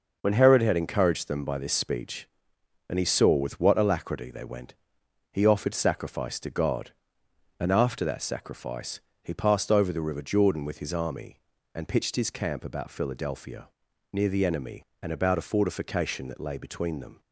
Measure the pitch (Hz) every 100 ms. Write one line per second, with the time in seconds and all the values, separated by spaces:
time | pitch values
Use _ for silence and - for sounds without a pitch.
0 | _ _ 101 104 131 131 113 85 82 104
1 | 90 80 - 73 69 69 67 - - 64
2 | 55 - - _ _ _ _ _ - 90
3 | 90 - 107 76 71 - 90 104 104 82
4 | - 76 62 58 58 62 62 _ _ _
5 | _ _ _ 98 104 104 101 - 98 82
6 | 85 - 62 - 67 85 80 62 52 _
7 | _ _ _ _ _ _ 90 98 123 -
8 | 82 57 - 60 - - 60 60 - -
9 | _ _ - 85 104 101 - 104 95 82
10 | 78 71 69 101 101 78 73 73 73 85
11 | 82 64 52 - _ _ _ - 85 120
12 | - - 113 - 92 71 65 69 62 -
13 | 71 65 73 67 - 57 - _ _ _
14 | _ 98 101 98 92 78 64 53 _ _
15 | 82 78 92 92 - 104 101 - 85 95
16 | 80 - 65 - 73 69 65 - 85 76
17 | 58 53 _